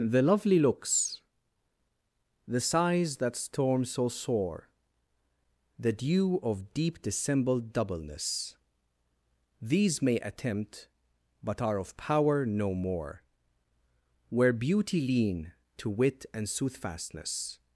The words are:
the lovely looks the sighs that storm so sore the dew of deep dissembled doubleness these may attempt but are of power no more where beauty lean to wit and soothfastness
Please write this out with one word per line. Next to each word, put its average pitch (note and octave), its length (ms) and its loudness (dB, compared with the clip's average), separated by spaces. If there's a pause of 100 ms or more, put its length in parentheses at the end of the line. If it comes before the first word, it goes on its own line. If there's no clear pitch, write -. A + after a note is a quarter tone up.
the B2+ 140 6
lovely G3 340 4
looks - 640 2 (1300)
the A#2+ 120 0
sighs E3+ 580 2
that B2 180 -2
storm C3 500 0
so B2 240 -2
sore G2 600 -4 (1080)
the A2+ 160 0
dew F3+ 480 0
of G2+ 320 -4
deep D#3+ 300 -2
dissembled B2+ 680 0
doubleness E2+ 880 -4 (1040)
these D#3+ 400 2
may B2 160 4
attempt G#2 680 -6 (560)
but G#2+ 180 -4
are G#2+ 160 0
of F#2 200 -6
power D3 500 2
no G#2 260 0
more F2+ 480 -4 (1080)
where B2 240 4
beauty E3+ 480 0
lean G#2 520 0 (240)
to A2 140 -4
wit B2 420 0
and G#2+ 140 -4
soothfastness - 1120 -8 (160)